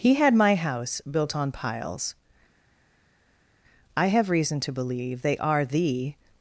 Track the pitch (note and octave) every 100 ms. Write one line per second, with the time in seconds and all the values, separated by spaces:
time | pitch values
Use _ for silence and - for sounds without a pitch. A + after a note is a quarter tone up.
0 | B3 C#4 C#4+ A3+ G#3 G3 D#3+ B2 B2+ -
1 | C#3 D#3 D3+ D3+ C#3 - B2 A2+ D#2+ F2+
2 | - - _ _ _ _ _ _ _ _
3 | _ _ _ _ _ _ _ _ _ -
4 | F#3+ A3 G3 E3+ D3+ D3+ C#3+ C3 B2+ B2
5 | B2+ B2+ D3 - D3+ D3+ C3+ D3 F3 B2+
6 | C3+ - _ _